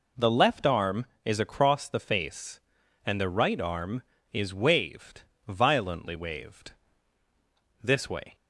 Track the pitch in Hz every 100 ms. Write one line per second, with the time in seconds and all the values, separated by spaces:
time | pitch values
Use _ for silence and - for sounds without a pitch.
0 | _ 123 117 120 208 - 147 120 98 101
1 | 131 _ - 104 107 - 139 143 - 113
2 | - 104 78 - - - _ _ _ _
3 | - 101 95 90 156 - 87 85 87 123
4 | _ _ _ 107 98 95 127 165 80 -
5 | - - _ _ - 92 127 147 92 82
6 | 82 82 85 76 - - - _ _ _
7 | _ _ _ _ _ _ _ _ 110 135
8 | - 85 - _